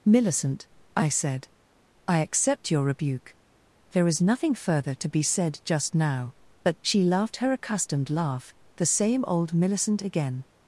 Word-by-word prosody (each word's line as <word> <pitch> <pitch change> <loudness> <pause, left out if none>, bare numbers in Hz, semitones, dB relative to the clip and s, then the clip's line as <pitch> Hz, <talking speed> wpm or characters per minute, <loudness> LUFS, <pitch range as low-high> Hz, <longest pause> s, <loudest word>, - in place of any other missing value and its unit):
"Millicent," 190 - +3 0.3
I 155 - +2
said, 135 -2 -1 0.6
"I 175 -3 +3
accept 270 - +1
your 150 -4 +2
rebuke. 140 -2 -3 0.6
There 175 -2 +3
is 165 -1 +1
nothing 250 - +2
further 150 - -1
to 160 +5 -5
be 155 0 0
said 155 0 0
just 155 -1 -1
now; 135 -7 -1 0.3
but" 175 -3 +1
She 205 -3 +3
laughed 185 +5 +1
her 260 +2 0
accustomed 175 - -2
laugh, 150 -5 -3 0.2
the 175 - 0
same 230 - +3
old 170 -1 -1
Millicent 195 +4 +1
again. 140 -9 -4
170 Hz, 150 wpm, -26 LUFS, 145-200 Hz, 0.6 s, Millicent